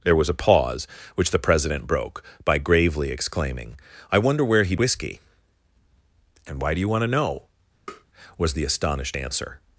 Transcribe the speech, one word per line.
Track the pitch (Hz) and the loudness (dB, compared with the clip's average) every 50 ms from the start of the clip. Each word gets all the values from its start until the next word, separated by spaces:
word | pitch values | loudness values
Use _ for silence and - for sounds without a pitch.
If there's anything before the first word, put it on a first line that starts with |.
| _ | _
There | 87 82 | 4 4
was | 80 76 - | 4 2 0
a | 80 | -2
pause, | - - - 98 80 64 62 60 62 - - - - - - - | 0 4 6 6 6 4 0 -4 -6 -8 -12 -14 -20 -20 -8 -4
which | - 92 - | -2 -2 0
the | - 90 | 0 0
President | - - 82 78 73 76 73 71 58 | 2 4 2 4 2 0 -4 -4 -2
broke | 76 82 67 57 - - - _ - - _ - | -2 -2 -2 -2 -6 -10 -16 _ -20 -20 _ -2
by | - 76 | 0 0
gravely | 76 71 80 87 85 85 85 73 76 71 67 | 0 2 4 4 4 4 2 2 0 -4 -4
exclaiming, | 65 64 - - - 87 76 67 64 60 58 57 60 - - - - - - - | -4 -6 -8 -6 -4 -4 -4 -4 -6 -8 -12 -14 -18 -20 -20 -20 -20 -20 -6 0
"I | - | 0
wonder | 101 107 135 143 151 143 | 2 2 2 2 2 2
where | 113 113 107 101 | 4 4 4 4
he | 90 - | 2 2
whiskey!" | - 147 127 - - - 62 - - _ _ _ _ _ _ _ _ _ _ _ _ _ _ _ _ _ _ _ _ _ _ _ _ _ | 0 0 0 -2 -4 -8 -12 -12 -14 _ _ _ _ _ _ _ _ _ _ _ _ _ _ _ _ _ _ _ _ _ _ _ _ _
"And | - 71 67 | -12 -8 -4
why | 67 76 80 | -2 -2 0
do | 87 | 0
you | 95 104 | 0 0
want | 110 113 | 0 0
to | 113 117 | 0 0
know?" | 127 143 147 92 67 - - _ _ _ _ _ _ _ _ - - - _ _ _ - - - - | 0 0 0 0 -4 -6 -12 _ _ _ _ _ _ _ _ -18 -18 -18 _ _ _ -20 -20 -20 -4
was | - 85 78 69 | -2 -2 0 0
the | 78 73 | -2 -2
astonished | - - - - 76 73 65 67 - - | -2 -2 -2 -2 -2 -2 -2 -4 -6 -6
answer. | 67 65 62 - - - - - - _ _ _ | -6 -8 -6 -6 -8 -8 -10 -12 -20 _ _ _